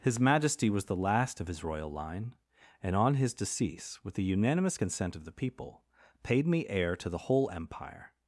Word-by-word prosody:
His 125 -3 +1
majesty 145 -1 +5
was 100 -1 0
the 100 - -2
last 105 +7 +1
of - - -6
his 85 -3 -7
royal 80 -2 -5
line, 90 +11 -8 0.5
and 95 -1 -2
on 110 +7 +5
his 130 -4 +1
decease, 100 -4 -4
with - - -10
the 100 - -1
unanimous 135 - +2
consent 90 0 -2
of 80 - -14
the 80 - -14
people, 130 -1 -8 0.4
paid 135 +6 +2
me 165 -2 +2
heir 90 -3 +1
to 90 - -6
the 85 -1 -5
whole 135 +5 +2
empire. 85 -2 -12
100 Hz, 195 wpm, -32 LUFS, 90-130 Hz, 0.5 s, majesty